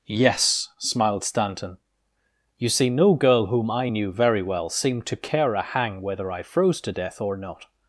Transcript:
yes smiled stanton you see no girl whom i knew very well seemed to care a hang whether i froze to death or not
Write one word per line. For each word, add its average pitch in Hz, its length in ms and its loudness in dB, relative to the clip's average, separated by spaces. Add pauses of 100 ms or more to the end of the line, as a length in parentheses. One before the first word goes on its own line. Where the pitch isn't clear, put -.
yes - 720 0
smiled 107 460 -2
stanton 98 540 -4 (800)
you 120 120 -2
see 127 200 2
no 165 240 6
girl 123 340 4
whom 113 220 0
i 123 200 -2
knew 107 240 -2
very 110 300 2
well 87 280 -4
seemed 123 380 -2
to - 80 -4
care 143 400 0
a 95 60 0
hang 107 400 -4
whether 95 300 -4
i 90 100 -8
froze 180 400 2
to 104 100 -6
death 90 300 -6
or 101 140 -2
not 95 300 -12 (240)